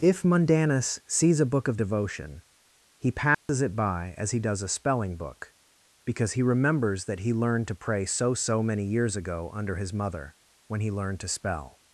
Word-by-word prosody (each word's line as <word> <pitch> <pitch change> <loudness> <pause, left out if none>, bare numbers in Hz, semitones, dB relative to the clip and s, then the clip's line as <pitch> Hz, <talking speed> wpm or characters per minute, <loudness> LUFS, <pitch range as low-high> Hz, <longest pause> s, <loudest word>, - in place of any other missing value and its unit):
If 185 +3 +5
Mundanus 160 -7 +4
sees 165 -1 +5
a 155 - +6
book 135 +1 0
of 125 -5 0
devotion, 100 -8 -3 0.5
he 125 - -1
passes 145 -1 +2
it 140 -5 0
by 90 -5 -2
as 105 0 -3
he 120 - 0
does 105 -3 -2
a 95 - -5
spelling 110 - -1
book, 85 - -12 0.5
because 115 -4 -1
he 125 - 0
remembers 125 -6 +2
that 100 -3 -5
he 120 +4 0
learned 115 0 +1
to 110 - -4
pray 100 +1 -3
so 120 +6 +1
so 110 -2 +1
many 105 -2 -1
years 115 +1 +1
ago 85 -4 -6
under 105 -3 -5
his 95 0 -6
mother, 85 -8 -6 0.3
when 110 -1 -4
he 110 0 -1
learned 100 -2 -5
to 95 - -9
spell. 85 -7 -4
110 Hz, 190 wpm, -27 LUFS, 95-125 Hz, 0.5 s, a